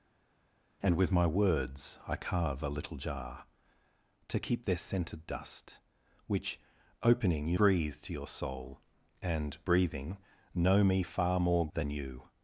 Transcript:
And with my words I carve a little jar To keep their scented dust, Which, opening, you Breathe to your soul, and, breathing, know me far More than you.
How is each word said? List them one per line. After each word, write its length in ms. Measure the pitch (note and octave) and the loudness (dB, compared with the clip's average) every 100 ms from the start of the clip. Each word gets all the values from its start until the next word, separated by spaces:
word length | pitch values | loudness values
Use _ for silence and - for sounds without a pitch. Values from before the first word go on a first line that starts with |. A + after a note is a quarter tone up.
| _ _ _ _ _ _ _ _ | _ _ _ _ _ _ _ _
And 120 | F#2 E2 | 0 2
with 160 | F2+ | 2
my 160 | F2+ E2+ | 4 2
words 720 | F2 G2+ D#2 C2 C#2 - - - | 2 2 2 -2 -8 -12 -12 -8
I 80 | D2+ | -6
carve 480 | - F2+ D#2+ C2+ | -2 -2 -2 -2
a 60 | D2 | -4
little 280 | D2 - D2 | -4 -6 -8
jar 480 | D#2 C#2 B1 B1+ - _ _ _ _ _ _ _ - | -6 -6 -8 -12 -18 _ _ _ _ _ _ _ -6
To 100 | G#2+ | -6
keep 260 | - A#2 - | -2 -4 -2
their 120 | F2+ | -2
scented 480 | - F#2+ E2+ D#2 - | 0 -2 -4 -8 -8
dust, 540 | C2 - - - - _ _ _ _ - | -8 -8 -14 -16 -20 _ _ _ _ -4
Which, 320 | G2 - - _ _ _ _ | -2 -2 -10 _ _ _ _
opening, 440 | A#2+ B2 G2 D#2 D#2 | 2 4 4 2 0
you 120 | |
Breathe 420 | F2+ G2+ F#2 D#2 - | 4 4 4 0 -6
to 100 | - | -8
your 140 | D#2 C#2 | -8 -6
soul, 540 | - C#2 C2 C2 C2 _ _ _ _ | -6 -4 -6 -10 -14 _ _ _ _
and, 340 | F2+ D#2+ D2+ - | -2 -2 -2 -6
breathing, 540 | - F2+ F2 C#2+ C#2+ F#2 _ _ _ | 2 4 4 -2 -8 -10 _ _ _
know 300 | F2+ F2 G2+ | 2 4 6
me 180 | G2 F#2+ | 6 4
far 380 | F2+ - F2+ F#2 | 0 0 0 2
More 300 | F2 F2 D#2+ | 2 2 0
than 180 | D#2+ D2 | -2 -4
you. 380 | D2 C2+ B1+ - _ | -4 -6 -10 -16 _